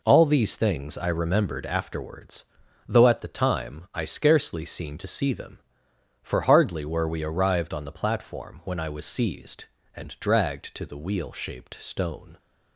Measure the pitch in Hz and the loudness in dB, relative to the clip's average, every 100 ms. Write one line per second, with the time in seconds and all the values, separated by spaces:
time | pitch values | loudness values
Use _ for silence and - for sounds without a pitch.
0 | - 143 151 147 107 - 110 73 73 - | 8 6 8 4 2 2 0 0 -4 -4
1 | 90 82 85 98 92 65 78 92 - 73 | -2 0 2 2 0 -4 -4 -4 -4 -8
2 | 65 - - - - _ _ _ - 107 | -8 -14 -16 -16 -16 _ _ _ 4 8
3 | 120 117 95 - 131 78 58 71 87 - | 8 6 -4 -2 0 0 -4 -12 -10 -8
4 | 80 - 147 156 - 82 80 - 78 73 | -4 0 4 4 2 -6 -6 -6 -6 -6
5 | - - 139 98 - - _ _ _ _ | -6 -2 -2 -2 -8 -16 _ _ _ _
6 | _ _ - 98 104 151 139 82 76 82 | _ _ -2 0 6 6 6 -2 -2 -2
7 | 80 80 78 80 95 90 80 76 71 - | 0 -2 -2 0 2 2 -2 -6 -6 -4
8 | 107 110 - 69 57 - - 87 80 76 | -2 -2 -6 -12 -12 -12 -6 -4 -4 -4
9 | - - 113 69 - - - _ _ - | -4 0 -2 -2 -10 -10 -12 _ _ -14
10 | 73 - 104 113 80 71 - - 80 73 | -14 -6 2 2 2 -4 -12 -10 -10 -8
11 | 80 101 69 - - 64 - - - - | -4 -4 -4 -8 -10 -10 -14 -12 -8 -2
12 | 87 71 - - _ _ _ | -4 -4 -14 -20 _ _ _